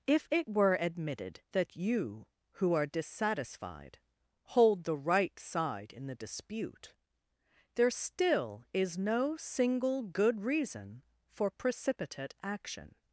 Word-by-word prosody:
If 300 Hz, +2 st, +4 dB
it 325 Hz, +2 st, +3 dB
were 200 Hz, -3 st, +5 dB
admitted 155 Hz, -, -4 dB
that 185 Hz, -4 st, 0 dB
you 175 Hz, -, -2 dB, 0.3 s
who 180 Hz, -3 st, +2 dB
are 150 Hz, -2 st, +3 dB
dissatisfied 190 Hz, +8 st, -4 dB, 0.4 s
hold 220 Hz, -8 st, +6 dB
the 160 Hz, -2 st, 0 dB
right 175 Hz, +6 st, +2 dB
side 140 Hz, -, -4 dB
in 135 Hz, +3 st, -11 dB
the 130 Hz, -, -7 dB
dispute, 165 Hz, -, -8 dB, 0.8 s
there 240 Hz, +1 st, +5 dB
still 235 Hz, -, 0 dB
is 190 Hz, -2 st, 0 dB
no 235 Hz, +10 st, +1 dB
single 260 Hz, -1 st, +1 dB
good 210 Hz, +3 st, +2 dB
reason 145 Hz, -, -2 dB, 0.2 s
for 205 Hz, -2 st, -1 dB
precipitate 250 Hz, -, -3 dB
action. 200 Hz, +1 st, -7 dB
195 Hz, 120 wpm, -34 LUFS, 150-240 Hz, 0.8 s, hold